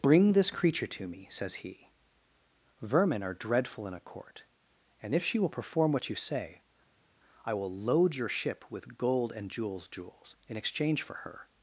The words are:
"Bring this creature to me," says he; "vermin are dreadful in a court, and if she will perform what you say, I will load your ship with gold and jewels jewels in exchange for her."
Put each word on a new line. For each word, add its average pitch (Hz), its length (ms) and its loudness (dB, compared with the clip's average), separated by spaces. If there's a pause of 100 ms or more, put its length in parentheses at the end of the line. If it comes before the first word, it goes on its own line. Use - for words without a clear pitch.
"Bring 175 300 8
this 196 180 6
creature - 380 2
to - 200 -10
me," 92 220 -12
says - 320 -6
he; - 300 -14 (880)
"vermin 123 400 2
are 95 140 -4
dreadful 120 500 0
in 95 80 -6
a 90 60 -10
court, - 460 -16 (540)
and 107 140 -4
if 170 100 2
she - 140 -2
will 196 120 2
perform 156 420 0
what 139 180 0
you 104 60 -4
say, 98 460 -6 (840)
I 117 100 -2
will 95 200 -2
load 143 400 2
your 120 140 -4
ship - 420 -4
with 117 260 -10
gold 123 360 0
and 101 180 -8
jewels 98 380 -6
jewels - 480 -14 (100)
in 113 100 -8
exchange 151 460 -2
for - 220 -12
her." 90 240 -14 (140)